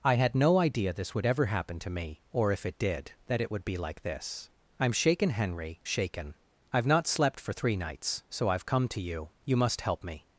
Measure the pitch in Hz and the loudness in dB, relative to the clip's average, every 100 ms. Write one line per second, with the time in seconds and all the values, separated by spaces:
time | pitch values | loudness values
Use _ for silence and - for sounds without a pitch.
0 | 135 123 127 131 147 185 165 120 95 90 | 4 4 4 4 6 6 4 2 0 0
1 | 92 113 117 127 113 101 - 85 - 87 | -4 0 2 2 2 0 -2 -6 -4 -4
2 | 82 78 _ - 104 98 95 - 104 76 | -6 -10 _ 0 2 2 -2 -2 -2 -2
3 | - - - 120 117 104 95 90 80 - | -8 -20 -4 -2 -2 -4 -4 -4 -4 -6
4 | 87 78 - - - _ _ _ 127 113 | -6 -6 -8 -12 -14 _ _ _ 0 2
5 | 160 175 196 107 98 85 80 80 - - | 2 2 0 0 -2 -2 -8 -10 -6 -2
6 | 95 - 73 - _ _ _ 123 123 156 | -2 -4 -10 -14 _ _ _ 0 4 2
7 | - - 139 - - - 123 101 80 - | 2 2 2 0 -8 -2 0 0 -4 -6
8 | - - _ - 110 92 - 131 127 - | -6 -6 _ -2 0 0 0 0 0 -2
9 | 90 82 78 _ - 123 120 - - 90 | -4 -6 -8 _ 0 2 2 0 -2 -4
10 | 87 78 _ | -6 -12 _